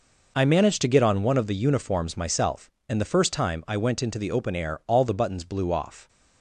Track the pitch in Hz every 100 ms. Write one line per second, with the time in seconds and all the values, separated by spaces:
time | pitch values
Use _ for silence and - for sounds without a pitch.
0 | _ _ _ 139 135 165 208 - 127 135
1 | 113 98 107 135 104 98 131 135 - 92
2 | 82 - 85 - 107 - - _ - 110
3 | 104 185 185 - 107 82 - 104 117 120
4 | 117 104 101 123 110 87 80 78 - 117
5 | 127 101 107 92 85 98 87 82 71 -
6 | - _ _ _